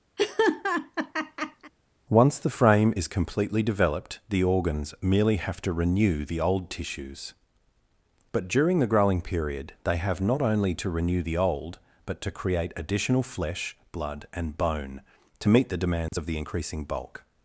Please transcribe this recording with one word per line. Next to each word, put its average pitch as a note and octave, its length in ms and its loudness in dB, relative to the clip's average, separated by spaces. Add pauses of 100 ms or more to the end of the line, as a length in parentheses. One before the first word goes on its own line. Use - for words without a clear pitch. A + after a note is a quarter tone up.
(2000)
Once A#2+ 280 6
the - 180 -4
frame G#2+ 380 6
is F2+ 140 -4
completely G#2 560 -2
developed F#2+ 560 0 (100)
the F#2 140 2
organs E2+ 580 0
merely G2+ 360 4
have - 220 -6
to F#2+ 120 -2
renew E2+ 520 2
the E2 160 -4
old F2+ 300 0
tissues. - 640 -12 (1000)
But F#2 160 -2
during E3 300 2
the C3+ 80 4
growing G2+ 360 4
period D2+ 600 -4
they F2 140 0
have F2+ 260 -2
not A#2+ 180 0
only G#2+ 360 0
to - 140 -4
renew E2+ 340 0
the D#2+ 140 -2
old E2+ 420 -2 (260)
but F2+ 160 -8
to G2+ 80 -4
create E2+ 460 -2
additional G#2 480 0
flesh, - 520 -6 (160)
blood D2 420 -8
and D#2+ 220 -6
bone D2 460 -4 (380)
to G#2 100 0
meet A#2+ 220 4
the F2+ 140 -2
demands E2+ 360 -2
of D#2 80 -4
the D#2+ 140 -4
increasing D#2 460 -6
bulk. C2+ 380 -8 (220)